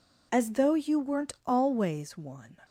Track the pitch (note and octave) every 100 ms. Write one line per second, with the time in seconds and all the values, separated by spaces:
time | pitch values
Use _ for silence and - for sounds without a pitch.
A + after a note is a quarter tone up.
0 | _ _ _ B3 A3+ G#3+ C#4 D#4+ D4 D4+
1 | C4+ C#4+ D4 - - B3 C#4 A#3+ F#3+ D3+
2 | D3+ - D3 C3+ A2+ D#3+ -